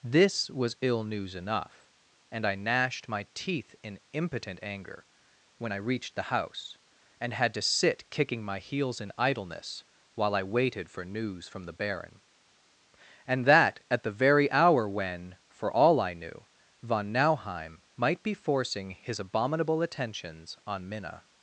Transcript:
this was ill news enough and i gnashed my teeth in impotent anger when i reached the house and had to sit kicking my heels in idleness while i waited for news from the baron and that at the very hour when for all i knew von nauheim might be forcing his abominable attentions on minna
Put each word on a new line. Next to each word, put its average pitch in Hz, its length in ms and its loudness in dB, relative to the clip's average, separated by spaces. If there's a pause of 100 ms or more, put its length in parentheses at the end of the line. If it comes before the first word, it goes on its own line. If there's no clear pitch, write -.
this 156 460 4
was 120 320 -2
ill 120 220 2
news 101 320 -6
enough 95 560 -6 (400)
and 113 140 -4
i 101 100 2
gnashed 123 520 -2
my 104 280 -4
teeth - 480 -6
in 104 160 -10 (140)
impotent 135 500 -4
anger 101 420 -10 (540)
when 113 120 -4
i 101 160 -4
reached 127 280 -2
the - 180 -4
house - 440 -4 (420)
and 120 160 -4
had 120 180 2
to 107 80 -4
sit - 480 0
kicking 135 320 -2
my 101 160 -6
heels 131 420 -4
in 101 160 -8
idleness 107 680 -4 (320)
while 104 180 2
i 98 80 2
waited 104 480 0
for - 160 -10
news 95 460 -6
from 92 160 -10
the 85 80 -10
baron 101 480 -6 (1040)
and 131 180 0
that 139 360 8 (100)
at 120 120 2
the 110 80 -2
very 139 420 6
hour 139 340 6
when 92 480 -4 (140)
for - 200 -4
all 143 300 6
i 92 140 0
knew 82 320 -12 (360)
von 107 300 0
nauheim 107 680 0 (160)
might 135 260 0
be 214 100 -4
forcing 123 580 -2
his 110 280 -8
abominable 151 640 0
attentions 104 840 -8
on 95 220 -6
minna 98 380 -10 (180)